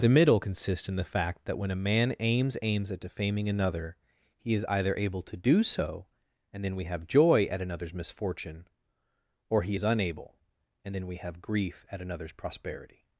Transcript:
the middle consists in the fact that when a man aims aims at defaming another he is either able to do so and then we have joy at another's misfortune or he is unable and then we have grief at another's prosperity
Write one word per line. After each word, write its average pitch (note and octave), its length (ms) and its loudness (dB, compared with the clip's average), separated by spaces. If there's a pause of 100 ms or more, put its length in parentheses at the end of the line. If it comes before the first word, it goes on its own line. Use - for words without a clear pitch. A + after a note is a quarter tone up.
the A#2 80 6
middle C3+ 300 8
consists F#2+ 500 -2
in F#2+ 80 -4
the F2+ 140 -2
fact F2 340 -2
that - 140 -4
when G2 140 -4
a F#2+ 120 -4
man A2+ 360 2
aims B2 420 0
aims G#2 280 -2
at F#2 120 -6
defaming G#2 480 -2
another F2 480 -2 (400)
he A2+ 160 -2
is G#2 160 0
either G2 260 2
able F#2+ 280 -2
to - 120 -12
do C#3 260 4
so E2 460 -4 (460)
and G2+ 100 -6
then F#2+ 100 -2
we F#2 120 -4
have E2+ 200 -6
joy C#3 460 6
at F#2 80 -4
another's F2 340 -6
misfortune F2 720 -8 (840)
or A2 120 4
he G2 140 -2
is F#2+ 120 0
unable G2+ 540 0 (460)
and G2 100 -8
then F#2 120 -4
we F2+ 100 -6
have F2 240 -10
grief G2+ 500 -2
at F2+ 120 -8
another's E2+ 320 -8
prosperity - 720 -10 (140)